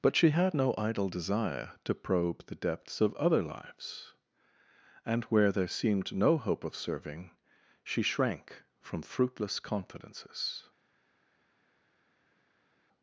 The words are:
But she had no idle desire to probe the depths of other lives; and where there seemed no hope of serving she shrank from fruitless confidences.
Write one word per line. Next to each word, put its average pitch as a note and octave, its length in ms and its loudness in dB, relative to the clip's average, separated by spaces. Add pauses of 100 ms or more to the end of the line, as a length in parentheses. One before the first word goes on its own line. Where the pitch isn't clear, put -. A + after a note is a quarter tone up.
But C#3 140 4
she D#3+ 160 6
had F3 260 2
no C3 240 2
idle G#2+ 320 0
desire F2 760 -4
to G#2 100 0
probe F2 520 0
the - 80 -12
depths - 460 -4
of G#2+ 140 4
other D#3 260 2
lives; - 720 -12 (920)
and A#2 180 0
where G#2 260 6
there F#2+ 160 2
seemed G2+ 480 0
no A#2 220 4
hope G#2+ 280 -2
of D#2 100 -6
serving D#2+ 560 -8 (520)
she - 200 -2
shrank - 600 -2 (160)
from - 220 -6
fruitless - 580 -2
confidences. - 1040 -8 (2500)